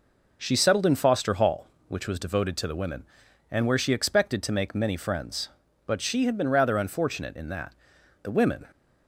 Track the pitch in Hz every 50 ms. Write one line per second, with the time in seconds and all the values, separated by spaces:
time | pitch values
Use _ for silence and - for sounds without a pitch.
0 | _ _ _ _ _ _ _ _ - - 131 120 - 185 196 208 190 180 143 -
1 | - 131 127 - - - 98 90 110 95 - - - - _ _ _ _ - 92
2 | - - 95 87 - 87 98 101 101 92 85 - - 82 76 85 98 87 73 62
3 | - _ _ - _ _ _ _ _ _ - 110 117 117 127 127 - - 127 117
4 | - - - 208 202 - - 104 - - 107 101 98 - - 104 113 107 92 85
5 | - - 98 82 64 57 - - - - _ _ _ _ _ _ _ - 110 101
6 | - - - 254 262 247 233 202 160 131 135 139 135 120 110 104 98 95 - 165
7 | 165 143 - - 76 60 - - 80 78 92 90 65 - - _ _ _ _ _
8 | _ _ _ _ _ 98 110 196 240 139 76 - - - _ _ _ _ _ _
9 | _